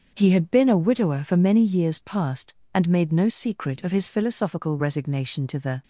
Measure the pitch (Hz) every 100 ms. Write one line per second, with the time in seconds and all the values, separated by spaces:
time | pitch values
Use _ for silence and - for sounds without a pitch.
0 | _ - 196 185 165 247 262 196 175 247
1 | 180 139 147 175 190 214 220 185 165 156
2 | - 208 147 131 - - - 190 170 180
3 | 165 160 208 - 240 196 143 135 180 196
4 | 190 220 226 - 202 170 160 147 147 147
5 | 139 139 131 - 131 143 139 131